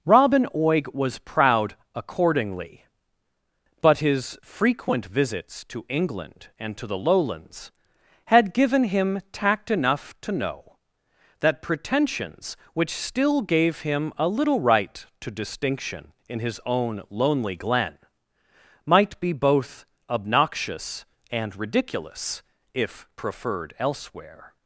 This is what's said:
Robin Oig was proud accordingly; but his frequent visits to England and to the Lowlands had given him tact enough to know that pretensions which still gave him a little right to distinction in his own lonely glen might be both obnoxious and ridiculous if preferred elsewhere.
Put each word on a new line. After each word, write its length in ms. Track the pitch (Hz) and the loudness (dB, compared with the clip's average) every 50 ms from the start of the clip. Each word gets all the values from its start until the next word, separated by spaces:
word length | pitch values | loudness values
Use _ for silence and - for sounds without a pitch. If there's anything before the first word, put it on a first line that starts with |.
| _ | _
Robin 440 | 165 208 247 277 269 269 269 247 - - | 8 8 8 8 6 4 4 2 2 0
Oig 320 | 151 160 160 160 156 139 131 - | 0 2 4 2 2 0 -2 -4
was 240 | 139 135 131 - - | -2 -2 -2 -2 -6
proud 560 | _ - - 160 139 131 120 113 107 101 - _ _ _ _ | _ -2 4 6 6 6 6 4 2 0 -4 _ _ _ _
accordingly; 920 | 117 - - - - 180 170 160 139 110 101 95 90 85 82 - - _ _ _ _ _ _ _ _ _ _ _ _ _ _ _ _ _ _ _ _ | -10 -10 -8 -2 2 2 2 2 2 0 -2 -6 -8 -10 -12 -14 -20 _ _ _ _ _ _ _ _ _ _ _ _ _ _ _ _ _ _ _ _
but 180 | - 160 151 | 6 6 6
his 420 | - 156 147 139 131 123 - - - _ | 6 2 0 0 0 -4 -8 -14 -18 _
frequent 640 | - - - 202 247 240 - - - - 127 101 | -20 -4 2 2 2 2 0 -2 -2 -2 -2 -4
visits 600 | 87 95 131 143 117 107 90 - _ - - - | -2 0 0 0 0 -2 -8 -8 _ -18 -20 -18
to 200 | _ - 120 - _ | _ -12 -12 -8 _
England 580 | 127 151 185 160 113 92 78 73 - _ - - _ | -2 -2 -2 -2 -2 -6 -8 -10 -14 _ -20 -20 _
and 200 | _ 113 107 107 | _ -10 -8 -8
to 100 | - - | -8 -6
the 100 | 101 101 | -6 -6
Lowlands 760 | 95 98 156 190 190 160 120 87 78 - - - - - - _ _ _ _ _ _ _ _ _ _ _ | -2 2 2 4 4 2 0 -4 -8 -10 -18 -20 -20 -20 -20 _ _ _ _ _ _ _ _ _ _ _
had 260 | - 220 240 226 190 - | 4 4 4 4 4 2
given 320 | 247 277 247 254 269 254 | 0 2 4 4 2 2
him 340 | 196 180 196 190 190 190 196 - _ - | 2 2 0 0 0 -2 -4 -8 _ -12
tact 380 | - 208 202 214 208 _ - | -2 -2 -2 -2 -2 _ -2
enough 440 | 226 180 127 127 147 147 - - - _ | 0 2 2 2 0 0 -4 -16 -20 _
to 100 | - - | -8 -6
know 460 | 202 151 101 85 73 69 - - _ _ _ _ _ _ _ _ _ _ _ _ _ _ | -4 -2 -2 -4 -4 -8 -16 -20 _ _ _ _ _ _ _ _ _ _ _ _ _ _
that 200 | - 156 143 - | 0 0 0 0
pretensions 920 | - - 170 147 - - 247 285 302 - - - 104 80 - - - - - _ _ _ _ | -4 -6 -6 -4 -2 -2 2 2 2 0 -2 -8 -8 -10 -10 -16 -16 -16 -16 _ _ _ _
which 200 | 160 165 - - | -2 -2 -2 -4
still 460 | - - - - 247 269 294 294 285 | -10 -10 -6 -2 0 2 2 2 0
gave 400 | 214 - 170 160 165 165 160 - | 0 0 2 2 2 2 0 -4
him 320 | - 156 147 147 151 156 - | -4 -2 -2 -2 -2 -6 -4
a 120 | - 151 175 | -2 -2 -2
little 320 | 208 233 302 302 285 220 | 0 0 0 0 0 2
right 440 | 135 123 113 107 101 - _ - - _ _ _ | 4 4 4 4 2 -2 _ -20 -20 _ _ _
to 120 | - 131 | -12 -10
distinction 840 | 104 104 104 - - - - 135 135 131 - - - 78 71 71 _ _ _ _ | -8 -8 -8 -8 -6 -4 -2 -2 -2 -4 -6 -10 -10 -12 -14 -18 _ _ _ _
in 100 | 123 113 | -8 -6
his 220 | 113 120 104 - _ | -6 -6 -6 -8 _
own 380 | 120 120 127 123 117 110 101 - _ | -4 -2 -2 -2 -4 -6 -8 -12 _
lonely 480 | 104 107 123 147 151 135 113 101 92 | -4 0 0 0 0 0 -2 -4 -6
glen 400 | 85 - 107 123 123 107 82 - _ _ _ _ _ _ _ _ _ _ _ _ _ _ _ _ _ _ | -6 -2 0 0 0 0 -2 -8 _ _ _ _ _ _ _ _ _ _ _ _ _ _ _ _ _ _
might 340 | 147 170 190 202 202 - _ | 4 6 6 6 4 -4 _
be 140 | - 180 165 | -4 -4 -2
both 520 | 120 143 139 143 143 123 - - - - _ _ _ _ - | 2 2 4 4 2 0 -4 -16 -20 -20 _ _ _ _ -6
obnoxious 960 | 120 110 98 104 113 135 151 156 - - - - 85 80 - - - - - _ _ _ _ _ | -6 -4 -2 2 2 2 2 2 -2 -10 -8 -8 -8 -10 -10 -12 -14 -16 -18 _ _ _ _ _
and 280 | 120 113 113 107 92 | -6 -6 -6 -6 -6
ridiculous 840 | 98 107 107 120 254 254 - - 101 78 73 - - - - - - _ _ _ _ _ _ _ | -8 -8 -2 -2 -2 -2 -2 -6 -8 -8 -8 -14 -12 -10 -10 -10 -12 _ _ _ _ _ _ _
if 360 | 131 113 - - - - _ _ | -4 -4 -4 -6 -18 -20 _ _
preferred 580 | - - 107 - - - 123 104 87 82 76 - - | -8 -8 -8 -8 -6 -6 -6 -6 -6 -8 -10 -8 -4
elsewhere. 720 | 123 143 143 - - - - 80 80 76 80 82 - - _ _ _ | -4 -4 -4 -6 -12 -16 -16 -18 -18 -18 -20 -20 -20 -20 _ _ _